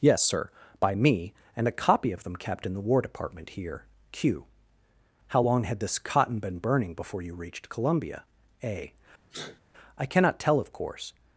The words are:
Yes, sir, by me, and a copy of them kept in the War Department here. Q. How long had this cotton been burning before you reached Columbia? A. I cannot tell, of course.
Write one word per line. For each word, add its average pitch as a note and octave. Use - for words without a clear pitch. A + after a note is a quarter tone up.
Yes, C#3
sir, -
by G2
me, G2+
and A#2
a A2+
copy -
of F2+
them F2+
kept -
in F#2
the G2
War A#2+
Department -
here. E2+
Q. F#2+
How B2+
long A#2+
had G#2
this -
cotton A#2+
been G2
burning A2
before F2+
you F2
reached -
Columbia? B2+
A. F#2
I C3
cannot F3+
tell, D3+
of -
course. -